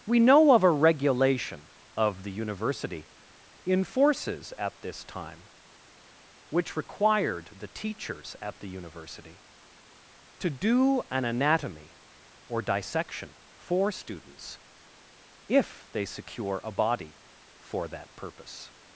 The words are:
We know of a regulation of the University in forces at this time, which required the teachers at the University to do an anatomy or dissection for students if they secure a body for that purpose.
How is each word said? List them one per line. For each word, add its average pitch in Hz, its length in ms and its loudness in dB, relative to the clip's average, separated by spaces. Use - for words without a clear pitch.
We 233 140 4
know 277 340 8
of 208 100 8
a 180 80 8
regulation 139 960 2
of 104 280 0
the 101 80 -6
University 101 760 -6
in 185 200 2
forces 214 760 0
at 101 240 -6
this 90 240 -10
time, 85 440 -12
which 170 260 -2
required 160 800 -2
the 98 120 -12
teachers - 760 -10
at 104 180 -10
the 101 100 -10
University 85 760 -14
to 175 100 -2
do 247 600 2
an 131 120 0
anatomy 120 760 0
or 113 140 -2
dissection 101 760 -4
for 190 360 -2
students - 680 -14
if - 440 0
they 104 140 -2
secure 98 580 -6
a 110 80 -8
body 104 480 -2
for 90 280 -6
that 76 280 -14
purpose. - 560 -16